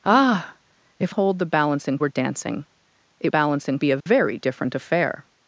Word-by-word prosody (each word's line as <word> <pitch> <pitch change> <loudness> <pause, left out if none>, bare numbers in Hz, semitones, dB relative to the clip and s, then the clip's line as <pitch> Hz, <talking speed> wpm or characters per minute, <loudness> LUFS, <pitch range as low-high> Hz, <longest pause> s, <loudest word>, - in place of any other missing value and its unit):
Ah! 245 -9 +4 0.4
if 185 +1 -2
hold 195 -1 0
the 180 - -1
balancing 145 -3 0
were 150 0 +1
dancing, 135 -2 -4 0.5
it - - -1
balancing 145 -2 +1
be 145 0 +1
a 135 - +3
very 220 - +2
different 130 -1 -3
affair." 165 +5 -1
150 Hz, 155 wpm, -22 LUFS, 140-185 Hz, 0.5 s, Ah